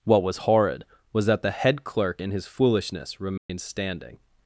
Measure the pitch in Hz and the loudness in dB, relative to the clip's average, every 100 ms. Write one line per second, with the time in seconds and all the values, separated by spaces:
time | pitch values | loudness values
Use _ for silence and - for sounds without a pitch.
0 | - 107 92 - - 110 101 65 - _ | 6 4 4 -2 2 4 4 -2 -12 _
1 | _ 110 104 107 101 - 131 139 - - | _ 0 2 2 -2 0 0 0 -4 -2
2 | 95 - 95 98 - - 127 107 - 90 | -2 -4 -6 -6 -8 2 4 4 -2 -10
3 | 69 - 95 95 - 90 - - 98 87 | -12 -10 -6 -6 -8 -12 -8 -6 -6 -6
4 | 62 - _ _ | -12 -20 _ _